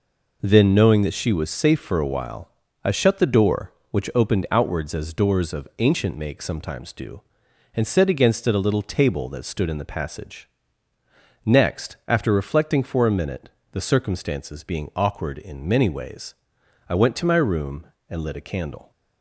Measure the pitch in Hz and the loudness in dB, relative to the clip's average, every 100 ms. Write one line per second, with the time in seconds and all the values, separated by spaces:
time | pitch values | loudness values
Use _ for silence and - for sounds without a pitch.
0 | _ _ _ _ 101 107 101 98 113 107 | _ _ _ _ 6 6 8 6 6 6
1 | 98 - 123 90 78 - 151 156 - 87 | 2 -2 -2 -2 -2 0 2 2 0 -2
2 | 71 67 60 55 - _ _ _ - - | 0 -4 -6 -12 -16 _ _ _ -4 2
3 | 190 - 151 117 101 - - _ _ 104 | 0 2 2 4 4 2 -6 _ _ -4
4 | - 123 110 101 90 110 107 85 76 82 | 0 0 2 0 0 0 0 -2 -4 -6
5 | 78 80 101 95 85 76 67 - 120 170 | -6 0 2 2 -2 -6 -10 -2 0 0
6 | 95 71 76 69 - 80 82 65 62 - | -4 -6 -8 -8 -8 -8 -8 -12 -14 -14
7 | 57 58 _ _ _ _ _ - 113 - | -14 -14 _ _ _ _ _ -4 0 2
8 | 190 147 120 113 120 101 101 104 - - | 2 4 2 2 -2 0 0 -2 -4 0
9 | 139 78 65 67 - - 85 78 71 80 | 2 0 -6 -10 -10 -4 -4 -4 -8 -8
10 | 73 - - - - _ _ _ _ _ | -8 -10 -16 -20 -20 _ _ _ _ _
11 | _ _ _ _ 107 127 101 - - - | _ _ _ _ 2 4 4 -2 -16 -18
12 | - 113 117 101 - 156 156 143 127 131 | -2 0 2 0 2 0 2 -2 0 2
13 | 117 98 73 65 - _ _ 95 - 131 | 2 2 -2 -8 -16 _ _ -8 0 0
14 | - 90 - 71 - 76 - 82 73 - | 0 -6 -4 -8 -8 -16 -8 -6 -6 -2
15 | 101 - 78 67 - 69 76 123 110 67 | -2 -2 -8 -8 -12 -10 -2 2 2 -2
16 | 64 - - _ _ _ _ _ _ 90 | -10 -14 -18 _ _ _ _ _ _ 2
17 | 120 117 175 170 127 82 71 73 - _ | 2 2 0 2 2 0 -4 -8 -14 _
18 | _ 85 78 73 - 95 78 62 - _ | _ -8 -6 -8 -8 -6 -6 -10 -20 _
19 | _ _ | _ _